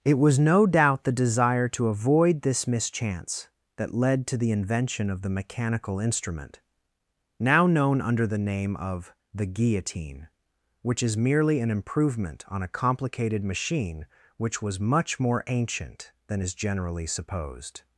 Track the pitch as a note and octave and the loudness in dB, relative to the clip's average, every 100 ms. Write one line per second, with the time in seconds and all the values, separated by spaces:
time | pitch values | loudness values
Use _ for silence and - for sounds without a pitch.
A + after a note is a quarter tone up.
0 | C#3 C#3 D3 C3+ D#3 F#3 G#3+ E3 D3 C3+ | 4 4 6 6 6 6 6 6 4 4
1 | - B2 B2 A2+ B2 B2 B2 - A#2 G#2 | 0 2 2 4 2 4 0 0 0 2
2 | A#2 D3+ E3+ D#3 C#3 B2+ - A#2 - - | 4 4 4 2 0 -2 -2 -2 -2 -4
3 | A2+ F2 - - - _ _ - G#2 A#2 | -4 -4 -8 -10 -10 _ _ -8 -4 0
4 | B2+ C3+ B2+ B2 A#2 G#2+ F#2+ A#2 B2+ - | 0 0 -2 -2 0 0 0 -2 -2 -2
5 | G2+ F#2 F#2+ F#2+ - - A#2 A2+ - F#2+ | -2 -2 -4 -4 -6 -6 -4 -4 -4 -2
6 | A2+ A2 - D#2+ C#2+ - _ _ _ _ | -2 -2 -6 -8 -10 -20 _ _ _ _
7 | _ _ _ _ A#2+ D#3 F3+ D#3+ C#3 C3+ | _ _ _ _ 4 4 6 4 4 2
8 | A2+ A#2 A2+ G#2+ G2+ G2 G2 G2+ F#2 F2+ | 2 0 2 0 -2 -2 -2 -4 -6 -6
9 | F2 _ _ G2 G2+ F#2+ A#2+ G2+ - - | -10 _ _ -6 -4 0 0 0 -2 -8
10 | D2+ C2+ D#2 _ _ _ _ _ A#2 B2 | -10 -12 -18 _ _ _ _ _ -4 0
11 | A#2+ G#2+ B2 D3 D#3 D3+ A#2 G#2 - D3+ | 0 2 2 4 2 2 0 -2 -2 0
12 | D3+ A#2 F2 C#2+ - G2 F#2 - B2 B2+ | 0 0 -6 -8 -8 -8 -6 -2 -2 0
13 | C3 - A2+ G#2+ G2+ F#2 - E3 F#2+ D#2 | -4 -2 -2 0 -2 -4 -2 -2 -2 -6
14 | D#2 _ _ - A2+ - G#2 F#2+ G#2 D3+ | -14 _ _ -6 -4 -4 -6 -2 0 0
15 | - - B2 A#2+ - B2 A#2 - C2+ - | 0 -2 0 0 -2 -2 -2 -6 -10 -14
16 | - _ _ G2+ F#2 - G#2+ G2 F2 E2+ | -20 _ _ -4 -4 -4 -4 -2 -4 -6
17 | E2 - E2 F#2+ C#2+ B1 - - _ | -6 -8 -8 -8 -8 -10 -16 -20 _